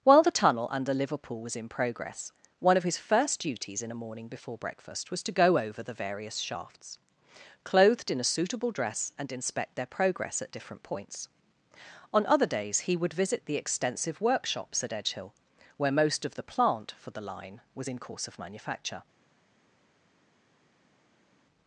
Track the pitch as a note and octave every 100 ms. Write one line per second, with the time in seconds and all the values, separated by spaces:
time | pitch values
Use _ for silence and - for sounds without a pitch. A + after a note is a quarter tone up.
0 | - C#4+ E4 - F3+ A#2+ A#2 C3+ C3 C3+
1 | C#3 D3 - A#2 A#2 A#2 A2+ - B2 A2+
2 | - - - _ _ _ F3+ F#3 F3+ -
3 | - A3 B3+ - D#3+ A2+ - G2+ A#2 A#2
4 | A2+ A2 A2+ B2 - A2+ G2 - - -
5 | - F3+ - F#3+ F3+ D#3+ A2 G#2+ A#2 A2+
6 | G2+ G2+ G#2+ - - E2+ F2+ - - -
7 | _ _ _ - - - - F#3+ G3 A#3
8 | - C3+ A#2+ - F3+ A3 A#3+ G3+ A2 -
9 | - - C#3+ B2+ - - - - B2+ -
10 | F#3+ F#3 - - - A2+ - G#2 - G3
11 | - - - _ _ _ _ - - -
12 | - G#3+ G#3 D4 A3 A2+ G#2 - - F3
13 | E3+ D#3 F#3+ A#3+ - C#3+ - - B2+ A#2
14 | E3 D3+ A3 C4 - - - - A#2+ G#2+
15 | - - F#2+ _ _ _ - - C#3 C#3
16 | D#3 - C#3+ - - - A#3+ A2+ G#2 -
17 | - - G2+ F#2+ F#2+ A2+ _ - C3 B2
18 | - F2 - - F2+ G#2 - - - F#2
19 | - _ _ _ _ _ _ _ _ _
20 | _ _ _ _ _ _ _ _ _ _
21 | _ _ _ _ _ _